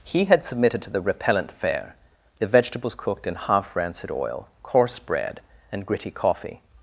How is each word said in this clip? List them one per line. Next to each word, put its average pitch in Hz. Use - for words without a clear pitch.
He 185
had 190
submitted 117
to -
the 98
repellent 95
fare, -
the 107
vegetables 120
cooked -
in 87
half 98
rancid 87
oil, 64
coarse -
bread -
and 98
gritty -
coffee. -